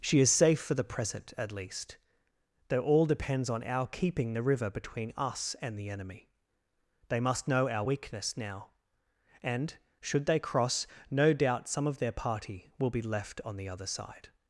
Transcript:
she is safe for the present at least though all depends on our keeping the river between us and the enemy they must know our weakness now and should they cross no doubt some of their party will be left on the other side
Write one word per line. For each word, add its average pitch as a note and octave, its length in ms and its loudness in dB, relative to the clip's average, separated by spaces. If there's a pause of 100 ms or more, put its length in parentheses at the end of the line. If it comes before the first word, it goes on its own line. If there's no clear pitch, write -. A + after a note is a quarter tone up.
she - 160 6
is C3 120 8
safe D#3+ 280 6
for - 140 -4
the C3 100 0
present - 540 -6
at G#2+ 140 -4
least - 460 -10 (720)
though B2+ 140 2
all D3+ 220 6
depends C3+ 460 0
on A2+ 120 -2
our B2+ 220 -2
keeping C#3 480 -2
the A2+ 80 -2
river B2 300 2
between A2+ 440 -8
us - 460 -4
and A2+ 160 -8
the G2+ 140 -8
enemy F#2+ 380 -10 (800)
they A#2 100 0
must B2 280 0
know C3 200 4
our A2 160 0
weakness A2+ 560 -4
now G2+ 360 -8 (680)
and B2+ 360 -2 (240)
should C#3+ 240 0
they D#3+ 120 4
cross - 480 0 (240)
no D3 220 6
doubt C3+ 360 2
some D3 200 -2
of C#3 100 -2
their A#2 140 -2
party G#2+ 560 -6 (100)
will C3 120 2
be A#2+ 120 -2
left G#2+ 440 -4
on G#2+ 100 -6
the G2 140 -8
other F#2 160 -8
side - 420 -10 (220)